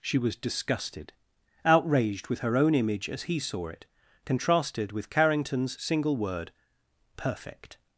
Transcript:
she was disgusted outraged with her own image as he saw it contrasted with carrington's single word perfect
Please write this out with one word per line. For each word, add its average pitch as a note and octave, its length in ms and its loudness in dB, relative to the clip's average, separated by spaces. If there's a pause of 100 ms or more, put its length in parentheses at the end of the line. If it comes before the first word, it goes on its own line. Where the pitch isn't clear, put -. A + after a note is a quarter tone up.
she - 160 -2
was A#2 180 2
disgusted - 760 -6 (500)
outraged C#3+ 640 4
with A#2+ 120 -2
her A#2+ 180 0
own D#3 160 4
image G#2+ 340 0
as - 160 -8
he E3+ 140 -2
saw F#2 300 -6
it - 180 -12 (400)
contrasted C3+ 680 0
with G#2 200 -6
carrington's D3 640 0
single D3+ 380 -2
word F#2 380 -4 (640)
perfect - 600 -10 (180)